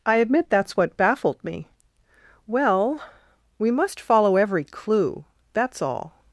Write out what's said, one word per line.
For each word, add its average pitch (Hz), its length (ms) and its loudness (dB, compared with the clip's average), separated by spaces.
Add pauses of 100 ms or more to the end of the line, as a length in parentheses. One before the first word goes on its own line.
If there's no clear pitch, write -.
"I 226 120 4
admit 247 320 2
that's 196 260 0
what 175 220 -2
baffled 190 460 0
me." 165 240 -12 (800)
"Well, 233 540 0 (580)
we 220 120 0
must 311 300 -2
follow 208 360 4
every 196 280 0
clue, 202 600 -4 (280)
that's 240 300 -4
all." - 500 -6